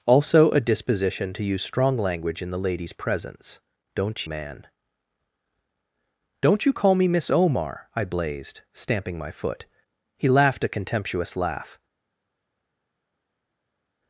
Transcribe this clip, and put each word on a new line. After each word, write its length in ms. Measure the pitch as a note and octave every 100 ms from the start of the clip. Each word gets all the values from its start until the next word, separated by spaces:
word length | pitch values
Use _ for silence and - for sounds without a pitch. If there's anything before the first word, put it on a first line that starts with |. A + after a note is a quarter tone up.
Also 440 | - C3 C#3+ D#3+ D3+
a 80 | D3
disposition 720 | A#2 A2 - G2+ F#2+ - F#2+
to 100 | F#2+
use 200 | G2+ F#2+
strong 340 | - - C3+ B2+
language 440 | G2 F2 E2 E2
in 80 | F2+
the 100 | F2+
lady's 340 | F#2+ F2 E2+
presence. 640 | - - F#2+ - - - - _ _ _
Don't 320 | - G2+ G#2+ -
man!" 400 | D#2 D2 A#1+ - _ _ _ _ _ _ _ _ _ _ _ _ _ _ _ _ _
"Don't 240 | C#3 G#3
you 80 | C#4
call 220 | - G3
me 120 | F#3 F#3
Miss 220 | E3+ -
Omar!" 600 | C#3+ F3+ G#2+ D2+ - -
I 100 | A#2
blazed, 560 | F#2+ F2 E2 C#2+ C2+ - _
stamping 440 | - - G#2+ F#2 E2+
my 140 | D2+
foot. 340 | - - A1 - _ _ _ _ _
He 120 | C#3
laughed 340 | C3 C#3 -
a 60 | A#2
contemptuous 680 | - F#2+ A2+ - F2+ E2+
laugh. 440 | F#2 F2 D2+ - - _ _ _ _ _ _ _ _ _ _ _ _ _ _ _ _ _ _ _ _ _ _